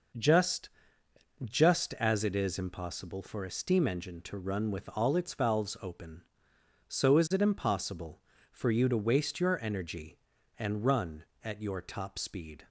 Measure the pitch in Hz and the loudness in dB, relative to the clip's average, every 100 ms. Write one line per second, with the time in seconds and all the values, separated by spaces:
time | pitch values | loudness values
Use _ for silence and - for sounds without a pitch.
0 | _ 117 113 165 175 - - _ _ _ | _ 0 6 6 6 -4 -10 _ _ _
1 | _ _ _ _ 117 - 160 165 - - | _ _ _ _ -6 6 6 6 -2 -2
2 | 110 107 104 98 98 90 92 - 87 - | 0 2 2 2 0 -2 -6 -6 -8 -8
3 | 87 95 - 107 92 - - 185 131 90 | -8 -10 -8 -8 -6 -8 0 2 2 0
4 | 90 85 - 101 92 101 110 101 - - | -6 -12 -10 -6 -2 -2 0 -2 -6 -2
5 | 123 170 175 - 120 110 104 - 95 85 | 0 0 -2 -2 0 2 -2 -6 -10 -10
6 | 85 80 _ _ _ _ _ _ _ - | -14 -14 _ _ _ _ _ _ _ 0
7 | 135 151 165 185 208 202 120 98 - 87 | 4 6 4 2 2 2 0 0 -2 -8
8 | 82 - _ _ _ - 127 113 127 117 | -8 -12 _ _ _ -2 2 4 4 2
9 | 104 135 147 - 180 185 110 101 87 87 | 4 2 0 -2 0 0 -2 -4 -6 -10
10 | 80 - _ _ _ _ 107 104 117 131 | -12 -18 _ _ _ _ -4 0 0 0
11 | 85 78 - _ 113 104 104 95 - - | -2 -8 -16 _ -10 -6 -6 -6 -6 -8
12 | 95 - - 95 78 76 - | -8 -8 -8 -8 -10 -16 -20